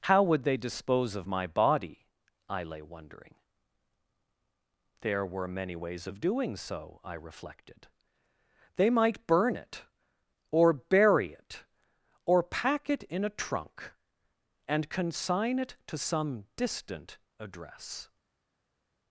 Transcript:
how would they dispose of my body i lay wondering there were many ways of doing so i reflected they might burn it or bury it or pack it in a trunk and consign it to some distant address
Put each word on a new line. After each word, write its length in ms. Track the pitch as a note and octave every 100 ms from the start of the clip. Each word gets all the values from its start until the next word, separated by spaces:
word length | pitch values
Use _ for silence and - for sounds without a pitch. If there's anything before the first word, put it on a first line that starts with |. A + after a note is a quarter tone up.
how 180 | - F#3+
would 200 | F#3+ D#3
they 140 | C3 C3+
dispose 580 | A#2+ - - B2+ B2
of 120 | G2 F#2
my 200 | F#2+ F2+
body 600 | F#2 A#2 D3 E2 C#2+ _ _ _ _ -
i 160 | G2
lay 180 | E2 D#2
wondering 540 | D#2 E2 D2+ - - - _ _ _ _ _ _ _ _ _ _ _ _ _ _ _ _
there 260 | A2 G2+ G2
were 220 | F#2 F#2
many 260 | F#2 F#2
ways 320 | E2+ E2+ F2 F#2+
of 140 | G2+
doing 340 | E3 B3 A3
so 460 | G2+ - F2 D#2 E2
i 120 | F#2
reflected 720 | E2+ D#2+ - D#2+ - - - - _ _ _ _ _ _ _ _ -
they 140 | G3+
might 360 | A#3+ A3+ A3 -
burn 300 | E3 A#3+ A#2
it 260 | - - - _ _ _ _ _ _
or 200 | D#3+ E3+
bury 600 | C#3+ _ F#3+ G#3+ E3 F2
it 340 | - _ - - _ _ _ _ _ -
or 160 | F3+
pack 480 | F3 - B3+ D4 -
it 140 | C#4+
in 200 | - F#3
a 60 | G#3
trunk 640 | - - G2 D#2 - - _ _ _ _ _ _ _ -
and 220 | D3+ D3
consign 680 | - F3 - - F3+ A3+ B3+
it 180 | C4 - -
to 100 | D3+
some 480 | - D#3+ D3+ A#2+ G2+ -
distant 600 | E3+ - - E2 D2 - _ _
address 720 | G#2 F2 D2 - - - - _ _ _ _ _ _ _ _ _ _